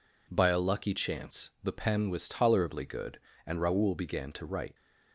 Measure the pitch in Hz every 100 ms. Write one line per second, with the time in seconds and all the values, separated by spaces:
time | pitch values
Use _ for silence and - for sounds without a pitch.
0 | _ _ _ 92 90 90 90 101 - 98
1 | - 76 - - - _ 98 - 110 107
2 | 104 87 - - 117 107 85 73 69 60
3 | 52 - _ - - 85 85 92 107 85
4 | 87 78 67 - 80 92 57 - _ _
5 | _